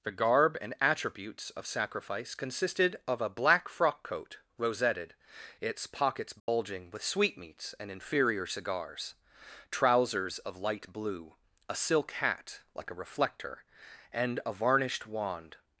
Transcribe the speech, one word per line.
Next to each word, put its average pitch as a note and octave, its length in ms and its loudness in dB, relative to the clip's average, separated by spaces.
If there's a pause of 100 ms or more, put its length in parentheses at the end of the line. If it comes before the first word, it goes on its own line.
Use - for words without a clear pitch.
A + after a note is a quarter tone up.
The G#2+ 80 -4
garb C3 480 6
and - 220 -8
attributes C3+ 680 0
of - 160 -10
sacrifice G#2+ 680 -4
consisted F3+ 640 -2 (100)
of B2 140 0
a G#2+ 80 0
black C#3+ 400 4
frock - 320 2
coat, - 380 -8 (180)
rosetted, A2 560 0 (460)
its - 260 -4
pockets - 480 -2
bulging G2+ 560 -4
with G#2 140 -10
sweetmeats - 760 -2
and G2+ 120 -10
inferior G#2+ 560 0
cigars, F2 680 -6 (560)
trousers A#2 720 4
of F#2 180 -10
light G2+ 340 -4
blue, F#2 420 -6 (360)
a - 60 -4
silk - 380 2
hat - 480 -2 (120)
like - 160 -10
a F2+ 60 -10
reflector, - 680 -2 (480)
and B2 320 0
a A#2 80 -2
varnished B2 540 2
wand. F#2+ 520 -4 (240)